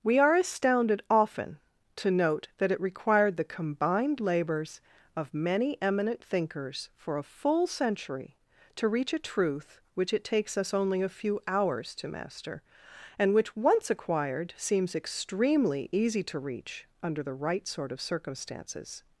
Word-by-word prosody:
We 230 +3 +4
are 290 +3 +8
astounded 255 - +3
often 215 -1 +3 0.4
to 200 - +1
note 170 -5 +2
that 195 -1 +2
it 190 - 0
required 205 +1 +3
the 160 - +1
combined 175 - 0
labors 170 -6 -1 0.3
of 155 -5 -6
many 190 - 0
eminent 200 +4 0
thinkers 150 -7 -4
for 150 -3 -4
a - - -7
full 310 - +1
century 185 - -3 0.4
to 225 - +2
reach 245 +7 0
a 320 - +1
truth 155 - -2
which 185 -1 0
it 215 - 0
takes 215 -2 -1
us 195 0 -1
only 195 -1 +2
a 190 - 0
few 205 +2 -3
hours 195 +1 0
to - - -8
master - - -10 0.6
and 200 0 +5
which 220 0 +3
once 365 - +4
acquired 160 0 -2
seems 190 -5 0
extremely 210 - +1
easy 215 +1 +1
to 160 -2 -6
reach 135 -4 -9 0.2
under 155 -3 -3
the 140 -2 -7
right 165 +8 -2
sort 140 -6 -5
of 130 - -8
circumstances. 145 -6 -7
190 Hz, 155 wpm, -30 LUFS, 155-220 Hz, 0.6 s, are